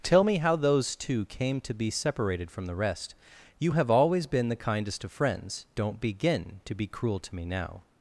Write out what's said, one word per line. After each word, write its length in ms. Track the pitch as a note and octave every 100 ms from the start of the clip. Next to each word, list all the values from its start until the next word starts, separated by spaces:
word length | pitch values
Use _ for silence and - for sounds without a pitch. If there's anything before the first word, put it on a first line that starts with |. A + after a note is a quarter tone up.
"Tell 200 | - F3+
me 160 | G#3 G3
how 180 | E3 E3
those 400 | C#3+ C#3+ B2 -
two 300 | - B2 G2
came 340 | - C3 C3+
to 120 | -
be 160 | A2 A2
separated 600 | - D3+ - G#2 F2+ F2
from 160 | - F#2
the 100 | F2
rest. 380 | G#2 F2 - - - - - _
You 140 | E3
have 200 | D#3+ B2
always 360 | A2+ D#3+ F3+ D3+
been 220 | C3 A#2+
the 80 | A#2
kindest 460 | - G#2+ G#2 -
of 60 | -
friends 560 | - C#3 F#2+ F#2+ - -
don't 240 | - G#2 A#2
begin 640 | A2+ G2 E3 C3 F#2 F#2+
to 100 | -
be 120 | G2+ G#2
cruel 320 | - A#2 F#2+
to 140 | -
me 100 | F2+
now!" 380 | E2+ F#2 E2 F2 _ _